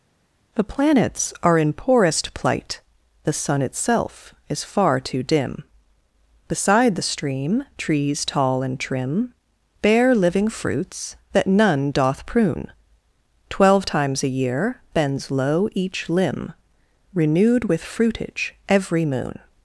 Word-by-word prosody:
The - - 0
planets 280 -5 +1
are 170 -1 +5
in 155 -2 +2
poorest 220 - +2
plight; - - -3 0.4
The 155 - 0
sun 145 -2 -1
itself 230 - -2 0.2
is - - -3
far 190 - +2
too 130 0 -5
dim. 150 -1 -1 0.8
Beside 225 +3 +3
the 170 - -5
stream 150 - -2
trees 145 -2 -1
tall 130 -2 0
and 130 +1 -5
trim 140 - -3 0.5
Bear 240 +5 +5
living 195 +2 +2
fruits 225 - -5 0.2
that - - +3
none 190 -8 +3
doth 135 -1 0
prune; 235 -3 0 0.8
Twelve 195 0 +5
times 140 -3 -1
a 140 - 0
year 130 - -2
bends 140 -4 -1
low 145 +10 +1
each 190 -1 -4
limb, 180 +2 -1 0.6
Renewed 195 +8 +3
with 165 -2 0
fruitage 230 -1 -2 0.2
every 190 -5 +2
moon. 130 -6 -4
165 Hz, 120 wpm, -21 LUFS, 140-210 Hz, 0.8 s, are